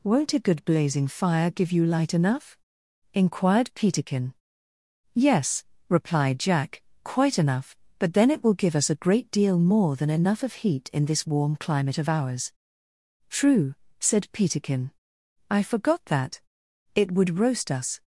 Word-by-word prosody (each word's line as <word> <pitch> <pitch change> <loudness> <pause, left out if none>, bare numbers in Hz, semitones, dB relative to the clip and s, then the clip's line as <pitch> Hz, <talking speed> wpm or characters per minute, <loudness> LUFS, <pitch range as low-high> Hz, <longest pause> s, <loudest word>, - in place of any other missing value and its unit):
"Won't 270 +9 +1
a 290 - +3
good 175 - -1
blazing 145 -4 +1
fire 170 +2 0
give 180 0 -2
you 170 -1 +3
light 165 0 0
enough?" 205 - 0 0.6
inquired 195 +5 +2
Peterkin. 140 - -2 0.8
"Yes," 250 - +2 0.3
replied 145 -6 +1
Jack, 165 -3 -1 0.2
"quite 270 -1 +1
enough; 135 -6 -1 0.2
but 185 -4 -1
then 215 +8 +6
it 310 - -2
will 225 -3 +4
give 180 -4 0
us 145 0 +3
a 155 -3 -3
great 215 +6 +2
deal 200 -4 +2
more 175 -4 +3
than 150 +2 -1
enough 180 +7 +1
of 260 -3 -6
heat 145 - -2
in 150 0 +1
this 155 +1 -1
warm 145 0 0
climate 140 -4 -2
of 160 - -3
ours." 130 -6 -2 0.8
"True," 210 - +2 0.2
said 210 -4 +2
Peterkin; 140 -9 -2 0.6
"I 205 0 +3
forgot 245 - -1
that. 140 -5 -3 0.6
It 205 -2 +2
would 180 -2 +1
roast 235 -1 +1
us." 130 -3 -3
170 Hz, 150 wpm, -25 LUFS, 145-210 Hz, 0.8 s, then